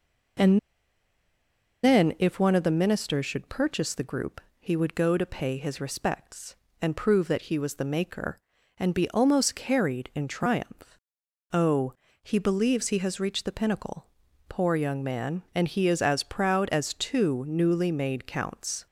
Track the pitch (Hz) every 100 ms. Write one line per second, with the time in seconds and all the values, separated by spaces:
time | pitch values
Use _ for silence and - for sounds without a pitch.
0 | _ _ _ - 196 196 _ _ _ _
1 | _ _ _ _ _ _ _ _ 254 247
2 | 160 - 180 - 190 185 170 160 190 214
3 | - 143 139 139 - - 294 - 240 -
4 | 131 135 - - _ _ - 165 160 -
5 | 170 175 180 - 135 135 147 135 139 -
6 | 190 - _ - - - _ _ 165 156
7 | - 202 165 156 - 156 143 - 139 151
8 | 180 - - - _ _ _ _ 185 175
9 | 170 - 269 285 254 - - 262 170 123
10 | - - 139 - 240 190 - - - _
11 | _ _ _ _ _ 175 165 143 131 -
12 | _ _ - 208 196 190 233 240 - 202
13 | 190 185 196 - - - 220 202 - -
14 | _ _ _ _ _ - 180 160 143 139
15 | 135 127 120 175 - 175 170 202 185 170
16 | - 139 - - 190 190 196 151 139 -
17 | - 269 185 127 139 160 170 170 180 151
18 | 135 127 - 135 104 - - - -